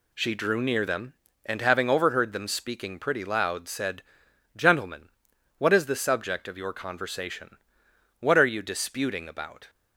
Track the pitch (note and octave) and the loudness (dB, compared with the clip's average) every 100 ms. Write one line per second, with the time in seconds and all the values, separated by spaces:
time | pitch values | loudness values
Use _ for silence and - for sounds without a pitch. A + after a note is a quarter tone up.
0 | _ - A#2 G#2 G2+ A2 C3 A#2 G2 F2 | _ -6 -4 -2 -2 0 2 0 0 -2
1 | B2 _ _ _ - A2 A#2+ B2+ B2 C#3+ | -6 _ _ _ -6 0 4 4 4 4
2 | D#3+ B2+ A2+ G2 G#2 - - A#2+ G2 F#2 | 4 2 0 -4 -6 -6 -6 -8 -8 -6
3 | - B2+ F#2+ A2 F2+ F2 F2 - G2 F#2 | -6 -6 -2 0 0 -2 -8 -6 -6 -6
4 | _ _ _ _ _ - E3+ E3 F#2+ D2+ | _ _ _ _ _ 4 4 6 0 -12
5 | - _ _ _ _ _ D3+ G3 C3+ C3 | -18 _ _ _ _ _ 4 4 4 -2
6 | - B2+ G#2+ F2+ - F#2 F#2+ F#2 F#2+ F2+ | 0 0 -2 -6 -6 -8 -8 -8 -10 -8
7 | F#2+ - F2+ - - - _ _ _ _ | -8 -6 -8 -10 -14 -20 _ _ _ _
8 | _ _ B2+ E3 C3+ A2 F#2+ F#2 - C3 | _ _ 2 6 4 2 -6 -6 -6 -4
9 | C#3 G2 E2 D#2 D#2+ - - _ _ | -4 -4 -10 -12 -12 -14 -20 _ _